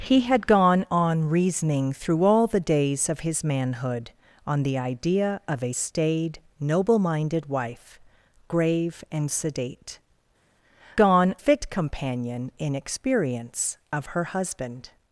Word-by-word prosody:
He 265 -1 +5
had 250 -3 +2
gone 185 -3 +6
on 165 -2 +2
reasoning 155 -5 +1
through 165 +5 0
all 220 +3 +6
the 210 -2 +1
days 145 -5 +1
of 160 -4 -3
his 165 -1 -2
manhood 130 -4 -3 0.4
on 145 -1 0
the 135 -1 -1
idea 175 +11 -1
of 150 -6 -4
a 125 0 -3
staid, 160 +4 -1 0.2
noble 190 +9 +3
minded 160 -2 -1
wife, 125 -4 -6 0.5
grave 165 0 0
and 150 -2 -3
sedate, 140 -3 -5 1.0
gone 185 -3 +6
fit 290 0 +2
companion 125 -7 -5
in 145 -2 -3
experience 135 - -2 0.2
of 150 -2 -4
her 175 0 -3
husband. 130 -11 -6
160 Hz, 125 wpm, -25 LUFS, 135-180 Hz, 1.0 s, gone